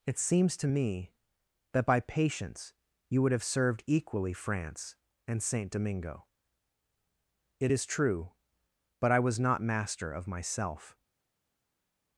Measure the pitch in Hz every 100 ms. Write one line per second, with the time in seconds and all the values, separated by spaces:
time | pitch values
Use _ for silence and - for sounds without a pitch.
0 | - 127 - 175 185 - 147 139 120 92
1 | 92 _ _ _ _ _ _ 127 123 123
2 | - 160 156 - 87 - - _ _ _
3 | _ 131 131 123 - 135 127 113 - 156
4 | - 107 92 90 - 98 80 - - -
5 | _ _ - 113 - 120 98 104 104 95
6 | 85 73 _ _ _ _ _ _ _ _
7 | _ _ _ _ _ _ 131 131 - -
8 | 139 87 90 _ _ _ _ _ _ _
9 | 123 123 123 113 127 127 113 110 101 -
10 | 82 76 90 87 82 - 98 76 - _
11 | _ _ _ _ _ _ _ _ _ _
12 | _